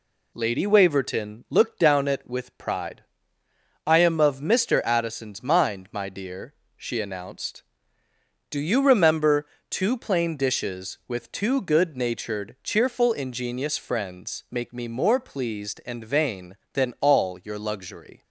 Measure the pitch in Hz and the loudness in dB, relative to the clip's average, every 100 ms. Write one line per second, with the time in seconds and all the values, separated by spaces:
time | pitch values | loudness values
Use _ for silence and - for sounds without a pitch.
0 | _ _ _ 117 117 120 202 208 180 143 | _ _ _ -4 -2 0 4 6 6 4
1 | 131 117 104 107 - 156 - _ 156 143 | 0 -4 -4 -12 0 2 2 _ 4 4
2 | 139 139 - 123 - _ - 92 87 - | 2 -2 -4 -6 -8 _ -4 -4 -4 -10
3 | _ _ _ _ _ _ _ _ - 160 | _ _ _ _ _ _ _ _ 4 6
4 | 175 160 151 131 151 240 - 135 117 120 | 6 6 2 2 0 0 2 0 2 0
5 | 113 - 107 101 127 175 131 98 95 104 | 0 -8 -12 -10 0 2 2 -2 -8 -6
6 | 98 95 95 92 123 _ _ _ - 117 | -6 -6 -8 -8 -12 _ _ _ -6 -4
7 | 101 92 92 165 - - _ _ _ _ | -4 -6 -10 -10 -12 -12 _ _ _ _
8 | _ _ _ _ _ 143 156 247 277 233 | _ _ _ _ _ -4 0 2 2 2
9 | 160 160 151 147 - _ _ - 190 247 | 2 4 2 2 -2 _ _ -4 -2 -2
10 | - 180 170 143 135 - 104 92 92 - | -2 -2 -2 -2 -2 -2 -4 -6 -12 -16
11 | _ 120 - - 208 269 170 151 175 135 | _ -8 -8 -4 -2 -2 2 2 2 -2
12 | 123 117 - 107 101 - - 208 247 - | -4 -4 -4 -6 -6 -12 -2 0 0 2
13 | 247 226 131 120 123 123 147 - - 120 | 0 0 -4 -4 -6 -4 -4 -6 -4 -4
14 | 95 92 92 - _ 123 - 120 120 117 | -4 -10 -12 -14 _ -6 -6 -8 -8 0
15 | 175 247 - 139 120 107 104 - - 120 | 2 0 -2 -6 -4 -4 -8 -10 -10 -10
16 | 110 143 143 95 90 95 _ - 123 - | -2 0 0 -4 -12 -18 _ -2 -2 2
17 | 143 135 92 92 104 104 107 107 92 92 | 4 4 2 -6 -8 -6 -4 -6 -8 -14
18 | 78 113 _ | -16 -20 _